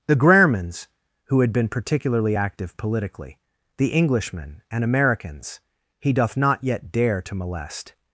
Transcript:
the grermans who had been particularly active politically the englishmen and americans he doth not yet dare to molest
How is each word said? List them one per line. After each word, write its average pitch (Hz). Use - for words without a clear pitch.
the 151
grermans 135
who 131
had 120
been 113
particularly 117
active 101
politically 101
the 135
englishmen 104
and 117
americans 117
he 139
doth 120
not 139
yet 120
dare 113
to -
molest 87